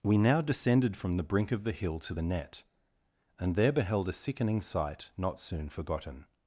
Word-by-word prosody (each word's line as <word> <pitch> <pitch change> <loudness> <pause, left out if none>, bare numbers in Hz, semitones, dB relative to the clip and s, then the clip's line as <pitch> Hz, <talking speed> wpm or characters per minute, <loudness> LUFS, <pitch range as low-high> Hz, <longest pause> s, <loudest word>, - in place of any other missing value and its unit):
We 105 +1 +5
now 125 +10 +6
descended 125 -7 +3
from 90 -2 -3
the 90 0 0
brink 100 +5 0
of 110 -4 -1
the 115 - -1
hill 85 -7 -4
to - - -7
the 80 - -5
net, 85 -4 -4 0.7
and 90 0 -1
there 115 +9 +4
beheld 105 -10 +1
a 90 - -2
sickening 115 -6 -1
sight 75 -5 -2
not - - -3
soon 75 -3 -4
forgotten. - - -7
105 Hz, 195 wpm, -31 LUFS, 90-120 Hz, 0.7 s, now